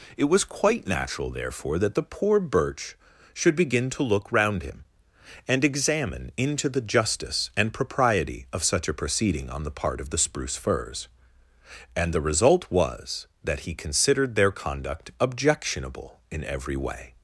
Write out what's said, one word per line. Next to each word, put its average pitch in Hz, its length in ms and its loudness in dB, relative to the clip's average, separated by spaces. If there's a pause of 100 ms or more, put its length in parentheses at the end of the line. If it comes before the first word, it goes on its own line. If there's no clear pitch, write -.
(180)
It 139 80 4
was 175 180 4
quite - 440 2
natural, 67 420 -2
therefore, 64 500 -4
that 104 160 2
the 160 80 2
poor 208 360 2
Birch 85 560 0 (380)
should 170 220 4
begin 127 360 2
to - 120 -4
look 104 280 0
round 107 300 2
him, - 220 -10 (640)
and 131 160 2
examine 135 720 0
into 143 320 0
the 131 140 0
justice - 760 0
and 107 180 2
propriety 92 760 0
of 85 120 -2
such - 260 0
a - 40 -2
proceeding 73 560 -2
on 71 140 -6
the 71 80 -4
part 65 300 -4
of 71 80 -8
the - 80 -4
Spruce - 400 -2
firs; 62 500 -2 (880)
and 85 180 0
the 80 80 2
result 107 480 4
was, - 580 -2 (160)
that 73 180 -2
he 85 120 -8
considered 131 600 0
their 101 160 6
conduct 69 680 -6
objectionable 123 1000 -2 (100)
in 80 140 -6
every 76 320 -4
way. 65 480 -6